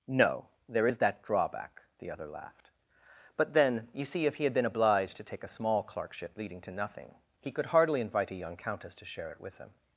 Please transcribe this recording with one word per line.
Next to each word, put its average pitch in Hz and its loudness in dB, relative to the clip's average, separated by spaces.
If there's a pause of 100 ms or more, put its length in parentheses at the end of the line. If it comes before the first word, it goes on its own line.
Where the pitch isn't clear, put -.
"No, 117 4 (200)
there 113 2
is 117 2
that 104 2
drawback," 87 -2 (160)
the 90 -10
other 82 -8
laughed. 76 -14 (640)
"But - 0
then, 123 4
you 143 -4
see, 160 -2
if 143 2
he 147 -2
had 135 2
been 120 4
obliged 107 4
to 104 -12
take - -10
a - -12
small 110 0
clerkship - -10
leading 90 -10
to 98 -12
nothing, 92 -8 (240)
he 135 -8
could - -4
hardly 160 6
invite 104 0
a 95 -6
young 87 -8
countess 95 -8
to - -18
share 82 -8
it - -16
with 95 -12
him." 98 -18 (240)